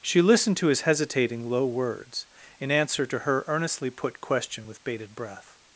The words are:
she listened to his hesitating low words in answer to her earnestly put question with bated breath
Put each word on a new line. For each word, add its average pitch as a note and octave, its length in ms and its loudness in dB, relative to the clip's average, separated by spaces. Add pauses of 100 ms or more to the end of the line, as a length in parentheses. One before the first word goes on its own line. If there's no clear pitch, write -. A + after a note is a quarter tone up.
she - 200 4
listened G#3 360 6
to F3 100 2
his C#3 140 4
hesitating C3 640 0
low B2 180 0
words A#2+ 600 -4 (320)
in C#3 140 -4
answer D3 340 0
to B2 140 -4
her C3+ 280 0
earnestly D#3+ 420 -2
put - 320 -6
question A#2 460 -4
with - 180 -16
bated A2 320 -8
breath G#2 420 -14 (200)